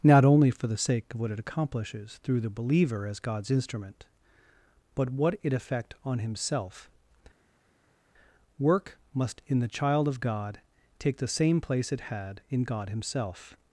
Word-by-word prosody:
Not 140 -2 +11
only 145 -1 +9
for 125 - -4
the 110 -2 -2
sake 115 0 0
of 115 - -7
what 115 -1 -2
it 105 - -6
accomplishes 115 -5 -5
through 125 -3 +1
the 115 - -3
believer 115 - +2
as 105 0 -7
God's 110 -3 -5
instrument, 115 -7 -2 0.9
but 135 -2 0
what 155 +9 +2
it 150 -4 0
effect 125 -2 -3
on 130 -2 -2
himself, 110 0 -4 1.7
work 170 +7 +2 0.2
must 130 -5 -2
in 130 -3 +2
the 120 - 0
child 145 +2 +2
of 135 -4 -3
God 105 -4 -4 0.4
take 140 -2 -1
the 130 - -3
same 165 +4 +4
place 125 -5 -2
it 135 - -3
had 100 -1 -8
in 125 -2 +1
God 110 -6 -5
Himself. 110 -2 -5
125 Hz, 160 wpm, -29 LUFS, 110-140 Hz, 1.7 s, Not